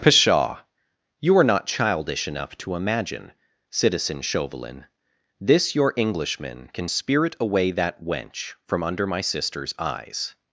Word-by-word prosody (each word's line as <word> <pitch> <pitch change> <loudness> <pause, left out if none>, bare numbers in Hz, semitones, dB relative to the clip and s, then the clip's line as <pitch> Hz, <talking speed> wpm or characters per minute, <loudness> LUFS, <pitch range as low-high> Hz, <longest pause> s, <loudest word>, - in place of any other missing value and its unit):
"Pshaw! - - +7 0.6
you 185 +5 +5
are 175 - +9
not 100 -2 +3
childish - - 0
enough 70 -2 -7
to 95 - -7
imagine, 105 +6 -3 0.4
citizen 70 -3 +1
Chauvelin, 65 +1 -5 0.5
this 170 - +4
your 140 -2 +3
Englishman 70 - -3
can 85 -1 -6
spirit 150 - +1
away 95 -4 +2
that 85 -1 -2
wench - - -6
from 85 - -2
under 90 +4 -2
my 90 -1 -2
sister's - - -2
eyes? - - -5
95 Hz, 130 wpm, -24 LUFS, 85-115 Hz, 0.6 s, are